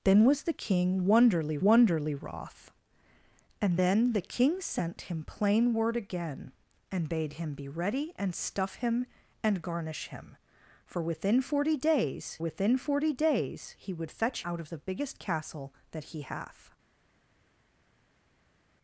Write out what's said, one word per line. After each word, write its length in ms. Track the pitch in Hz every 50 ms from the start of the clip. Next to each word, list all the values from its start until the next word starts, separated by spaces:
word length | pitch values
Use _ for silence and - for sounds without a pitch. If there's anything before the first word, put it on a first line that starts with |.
| _
Then 220 | 190 190 208 220
was 180 | 247 294 - -
the 100 | 339 -
king 520 | - - - 190 180 180 180 185 190 180
wonderly 540 | 185 214 233 247 240 190 165 151 147 156 143
wonderly 540 | 180 202 220 240 247 196 170 156 147 151 147
wroth. 560 | 135 - - - 82 - - - - - - _ _ _ _ _ _ _ _ _ _ _ _ _ _ _ _ _ _
And 160 | 208 190 175
then 380 | 165 180 180 196 214 240 247
the 80 | 220 208
king 400 | - - - - 247 285 349 381
sent 420 | 370 - - - 175 165 - -
him 220 | - - 175 160 151
plain 460 | - - - 214 202 202 220 240 247
word 240 | 226 220 220 226 214
again, 560 | 240 196 _ - 175 170 160 139 - - - _ _ _ _ _ _ _ _
and 160 | 185 180 165 139
bade 260 | 170 165 160 147 147
him 200 | - 170 151 143
be 120 | 143 139
ready 460 | 139 147 165 175 196 208 277 294 320 -
and 180 | - 196 185 170
stuff 420 | - - - _ - 190 196 -
him 300 | - - 233 233 240 254 _ _ - _ _ _ _
and 200 | - 214 202 175
garnish 460 | 156 175 170 170 160 160 151 - - -
him, 280 | 135 123 - - 120 _ _ _ _ _ - - - _ _
for 160 | _ - 175
within 380 | 160 165 160 - - 196 220 262
forty 360 | 262 - 294 285 285 311 311
days 600 | 254 - 311 320 262 175 135 135 - - - - -
within 380 | 165 165 - - 190 214 254
forty 360 | 254 - - 285 285 294 311
days 640 | 269 - 302 320 285 196 143 131 - 156 - - -
he 180 | _ - - 180
would 180 | 160 165 156
fetch 320 | - - 220 247 - - -
out 160 | 175 175 165
of 100 | 160 -
the 80 | 165 143
biggest 420 | _ - 185 196 285 269 - _
castle 520 | - - 175 156 - - - 156 139 135 _ _ _ _
that 140 | - 156 143
he 160 | - - 156
hath. 500 | 139 - - 160 - - - - - - _ _ _ _ _ _ _ _ _ _ _ _ _ _ _ _ _ _ _ _ _ _ _ _ _ _ _ _ _ _ _ _ _ _ _ _ _ _ _ _ _ _